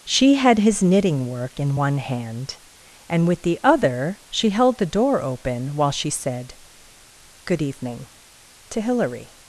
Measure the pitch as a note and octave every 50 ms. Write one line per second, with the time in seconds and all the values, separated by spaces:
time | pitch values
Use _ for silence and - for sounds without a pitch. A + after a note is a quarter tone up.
0 | _ - - - B3+ C#4 C#4 C4+ B3+ B3+ A#3 G#3+ G3+ A3+ G#3 - F#3 F3 F#3 G3+
1 | G3 F#3+ D3+ C3+ B2+ B2 B2 B2 B2 B2+ - - C#3+ C#3+ C#3 C#3+ C#3+ C#3 C#3 C#3
2 | A#2+ A2+ B2+ A#2+ A#2 A2+ A2+ A#2 C3 - - - - - - - - - - -
3 | - - E3+ E3 E3+ E3+ F3 - - F3 E3+ - - B3+ D#4+ C#4+ - C3+ B2 B2
4 | C3+ E3 G3+ - - - - - - A3 F#3+ A3 B3+ B3+ A#3+ - G3+ D#3+ - G3
5 | A#3+ C#4 C4 F#3 C3 C3+ B2+ - - C3 B2 A#2+ B2+ C3+ C#3+ D3 D3 C#3+ C3+ -
6 | - D3+ - - - C#3 B2 B2 B2 B2+ - - - - - - - - - -
7 | - - - - - - - - - - F3+ D#3 D#3 C#3 C3+ - B2+ B2 A#2+ -
8 | C3 - - - - - - - - - - - - - - A#3 G#3 A#3 B3 A#3+
9 | F3+ B2+ B2 - - - - - -